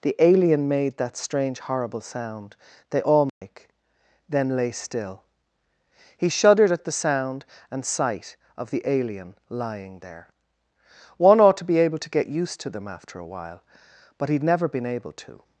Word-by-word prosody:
The - - -2
alien 165 -4 +5
made 140 -1 -1
that 125 -1 -5
strange 135 -3 -4
horrible 120 -4 -5
sound 110 -3 -11 0.3
they - - -1
all 150 0 +4
make, 100 -8 -13 0.6
then 135 -2 -1
lay 120 -1 -1
still. 105 -5 -8 1.0
He 175 - 0
shuddered 210 +3 +6
at 175 - -2
the 165 - -6
sound 135 -3 -2 0.2
and 130 +1 -8
sight - - -3 0.2
of - - -10
the - - -3
alien 105 -9 -4
lying 105 -6 -9
there. 85 -2 -18 0.9
One 195 +5 +8
ought 195 -2 +8
to 185 - -10
be 170 -1 +1
able 165 -1 +2
to 165 - -10
get 155 - -1
used 170 +4 -5
to - - -7
them 105 -1 -12
after 90 -1 -15
a 85 - -13
while, 85 -1 -13 0.6
but 140 - -5
he'd 150 -1 0
never 170 +1 +2
been 130 -5 -6
able 120 -10 -7
to. - - -19
130 Hz, 170 wpm, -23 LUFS, 110-160 Hz, 1.0 s, One